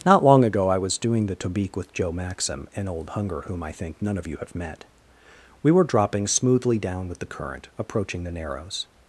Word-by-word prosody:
"Not 190 -1 +8
long 135 -2 +10
ago 105 -4 +2
I 95 0 +3
was 95 0 0
doing 115 -3 +1
the 95 - -4
Tobique 95 +2 -4
with - - -7
Joe - - -2
Maxim, 90 +1 -4
an 100 -1 -6
old 80 -4 -7
hunger 100 -4 -5
whom 90 -3 -8
I 75 -1 -7
think 80 +3 -11
none 105 -1 -1
of 85 -4 -7
you 75 -3 -8
have - - -12
met. 85 -4 -9 0.8
We 150 - +6
were 185 +2 +7
dropping 105 -6 +1
smoothly 125 0 +4
down 90 -2 -5
with 85 - -11
the - - -7
current, 70 -1 -10
approaching 90 -1 -4
the 85 - -8
Narrows. 80 +2 -7
95 Hz, 220 wpm, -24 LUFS, 85-110 Hz, 0.8 s, long